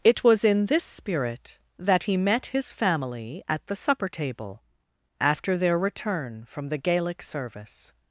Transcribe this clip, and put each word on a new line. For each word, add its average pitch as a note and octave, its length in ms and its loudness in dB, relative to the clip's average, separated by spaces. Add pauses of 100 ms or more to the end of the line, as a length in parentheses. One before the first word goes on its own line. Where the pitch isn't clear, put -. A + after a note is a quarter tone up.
It A#3 200 6
was A3+ 200 6
in G#3 220 4
this D4+ 180 2
spirit - 760 -4 (180)
that F#3 260 2
he F#3+ 140 0
met G3 300 0
his - 240 -2
family C3+ 760 -2
at D#3 200 -4
the G3+ 80 -4
supper - 340 0
table, A#2 540 -8 (560)
after D3+ 380 2
their F3 200 2
return E3+ 680 -4
from C#3+ 240 -8
the C#3+ 100 -2
Gaelic F3 420 0
service. - 720 -10 (160)